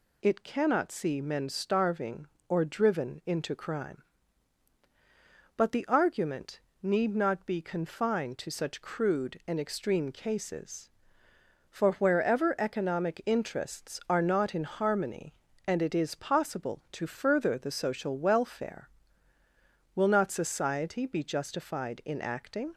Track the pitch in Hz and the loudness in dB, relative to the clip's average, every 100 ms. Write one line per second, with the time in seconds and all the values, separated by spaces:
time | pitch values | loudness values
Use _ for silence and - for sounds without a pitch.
0 | _ _ 208 196 - 277 302 208 - - | _ _ 0 0 -4 0 2 2 -2 -4
1 | 175 143 143 147 135 - - 190 185 165 | -2 -2 -2 -2 -4 -6 -2 2 2 0
2 | 120 120 151 _ _ 180 160 - 214 170 | -6 -8 -16 _ _ 0 0 4 4 4
3 | 127 147 - 170 - 143 - 151 135 - | -4 -6 -2 -2 -2 -6 -4 -6 -6 -14
4 | _ _ _ _ _ _ _ _ _ _ | _ _ _ _ _ _ _ _ _ _
5 | _ _ _ - _ - 226 240 - 254 | _ _ _ -20 _ 0 0 0 2 4
6 | 339 - 156 131 - - _ _ 190 208 | 4 2 -2 -4 -10 -18 _ _ 0 2
7 | 226 208 202 190 - 180 - 175 165 - | 2 2 2 0 -2 -4 -4 -6 -6 -2
8 | 233 202 131 127 - - 151 - - - | -2 0 -4 -8 -10 -6 -6 -6 -14 0
9 | 214 151 127 - - 160 147 - 214 185 | 2 2 -2 -8 -4 -4 -4 -6 0 0
10 | 143 - 226 214 - 78 - - - _ | 0 -4 -4 -4 -4 -10 -12 -16 -18 _
11 | _ _ _ _ _ _ _ - 196 190 | _ _ _ _ _ _ _ 2 2 6
12 | 196 175 - 247 330 - 214 220 185 175 | 4 6 4 4 2 2 -2 0 0 0
13 | 175 - - 226 220 127 - - - - | 0 -2 0 2 2 -4 -6 -10 -14 -14
14 | - 175 170 190 208 170 151 - 214 208 | 0 2 4 2 2 -2 -6 -2 0 0
15 | 135 - 151 _ _ _ - 175 165 170 | -2 -6 -14 _ _ _ -2 2 2 2
16 | 160 - - 285 302 185 131 101 _ - | 0 -4 0 2 2 -6 -6 -8 _ -8
17 | 165 - 269 294 196 127 143 - 143 127 | -8 -2 2 4 2 0 -4 -2 -2 -2
18 | 147 135 175 220 247 - - - - - | -4 0 4 4 2 -6 -10 -10 -20 -20
19 | _ _ _ _ _ _ _ _ _ - | _ _ _ _ _ _ _ _ _ 2
20 | 196 208 190 - 165 - 143 139 160 - | 4 6 4 0 -4 0 0 0 -4 -4
21 | 262 165 143 147 143 175 - 151 123 120 | -4 -4 -2 -4 -2 -8 -6 -6 -4 -6
22 | - 143 - 120 - 208 294 | -6 -4 -4 -6 -6 -6 -6